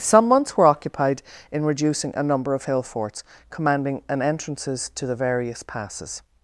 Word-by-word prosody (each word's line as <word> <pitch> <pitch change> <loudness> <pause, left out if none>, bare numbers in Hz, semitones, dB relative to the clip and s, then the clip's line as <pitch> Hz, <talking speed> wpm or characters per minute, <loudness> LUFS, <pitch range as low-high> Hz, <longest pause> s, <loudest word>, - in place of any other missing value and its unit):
Some 220 +1 +7
months 265 +1 +4
were 185 - +8
occupied 145 -2 +3 0.3
in 150 +1 -2
reducing 150 0 0
a - - -1
number 140 -1 +1
of 135 - -6
hill 135 -3 0
forts, 110 -4 -7 0.3
commanding 140 -3 0
an 140 -2 -1
entrances 145 -3 -3
to 140 - -5
the 125 - -2
various 125 -1 -2
passes. - - -9
140 Hz, 170 wpm, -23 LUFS, 130-150 Hz, 0.3 s, were